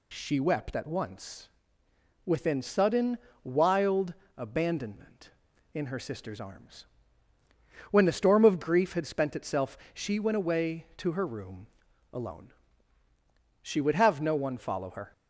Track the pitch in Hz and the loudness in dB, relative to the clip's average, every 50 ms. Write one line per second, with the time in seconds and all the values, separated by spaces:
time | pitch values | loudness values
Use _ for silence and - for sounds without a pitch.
0 | _ _ - - - - 151 139 135 175 170 110 - - - - - 151 160 190 | _ _ -14 -12 -4 -2 0 2 2 2 2 0 -2 -4 -6 -6 -6 -4 -4 -4
1 | 156 92 92 - - - - - - _ _ _ _ _ _ _ _ _ _ _ | -4 -6 -8 -14 -14 -16 -16 -16 -20 _ _ _ _ _ _ _ _ _ _ _
2 | _ _ _ _ _ 190 170 143 - 170 147 135 123 - - - 190 214 220 240 | _ _ _ _ _ -2 -2 0 0 0 0 0 -4 -2 0 2 2 4 4 2
3 | 240 247 240 233 - - _ _ _ 127 127 147 160 180 190 196 202 196 196 190 | 0 0 -4 -6 -10 -20 _ _ _ -4 2 4 4 4 4 4 2 2 2 0
4 | 196 175 170 - _ _ _ - 123 107 120 156 165 170 170 143 127 107 98 87 | -2 -2 -8 -14 _ _ _ -12 -10 -4 -2 -2 0 0 -2 -2 -4 -8 -10 -14
5 | - - - _ - - _ _ _ _ _ _ _ _ _ 156 147 123 135 120 | -20 -20 -20 _ -20 -20 _ _ _ _ _ _ _ _ _ -8 -6 -6 -6 -8
6 | - - 123 - - 117 107 104 110 95 98 117 120 - - - - _ _ _ | -8 -8 -10 -10 -8 -12 -10 -10 -10 -12 -14 -16 -20 -20 -20 -20 -20 _ _ _
7 | _ _ _ _ _ _ _ _ _ _ _ _ _ _ - - - - - 202 | _ _ _ _ _ _ _ _ _ _ _ _ _ _ -20 -20 -8 2 4 6
8 | 196 170 - - - 185 202 214 220 220 190 160 - 160 170 180 190 - - 175 | 6 6 2 4 4 6 8 8 8 8 6 4 0 2 4 4 2 2 -2 -6
9 | 151 - - - 151 143 - - - - - 143 135 - - - - - - - | -6 -4 -2 -2 -2 -2 -2 -8 -6 -2 -2 -2 -2 -2 -6 -20 -20 -20 -14 -10
10 | - - 208 214 202 220 214 214 180 170 170 165 165 165 160 165 - - - - | -4 -2 -2 0 0 0 0 0 0 0 0 0 0 -2 -4 -8 -12 -16 -18 -4
11 | - 180 156 190 196 151 117 107 95 92 95 90 104 - _ _ _ _ _ _ | -4 -2 -2 -2 -4 -4 -4 -8 -10 -10 -14 -14 -16 -20 _ _ _ _ _ _
12 | _ _ - 127 120 98 78 76 - - - _ _ _ _ _ _ _ _ _ | _ _ -8 -8 -8 -8 -10 -12 -18 -20 -20 _ _ _ _ _ _ _ _ _
13 | _ _ _ _ _ _ _ _ _ _ _ _ _ - - 156 135 147 151 175 | _ _ _ _ _ _ _ _ _ _ _ _ _ -4 -2 0 2 2 4 6
14 | 226 220 160 139 151 156 156 147 135 135 127 123 - - 98 92 95 90 - 101 | 6 4 4 2 -2 0 0 0 -2 -4 -6 -6 -6 -6 -4 -4 -6 -8 -10 -12
15 | 101 - _ _ _ | -12 -12 _ _ _